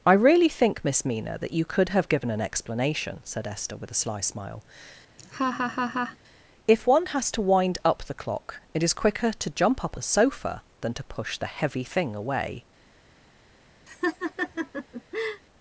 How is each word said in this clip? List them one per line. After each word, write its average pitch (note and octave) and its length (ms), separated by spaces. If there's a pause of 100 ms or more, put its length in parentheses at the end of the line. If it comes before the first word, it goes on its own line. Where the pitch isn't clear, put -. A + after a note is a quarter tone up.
"I F3+ 100
really D4+ 360
think, - 340
Miss C#3 220
Mina, A2 320
that - 140
you D#3+ 120
could F3+ 260
have F#3+ 200
given C3+ 220
an G#2+ 100
explanation," - 800
said - 220
Esther A2 320
with G#2+ 140
a - 100
sly G#2+ 180
smile. G#2+ 440 (2000)
"If A3+ 200
one D4+ 200
has - 260
to A3 100
wind F#3 420
up - 200
the - 120
clock, - 420 (140)
it D#3 80
is E3 140
quicker G#3+ 360
to - 200
jump G3+ 340
up - 140
the A#2 60
sofa - 640 (180)
than A#2 100
to C3 120
push - 340
the G#2 80
heavy C3+ 400
thing D3+ 280
away. A#2 520 (3000)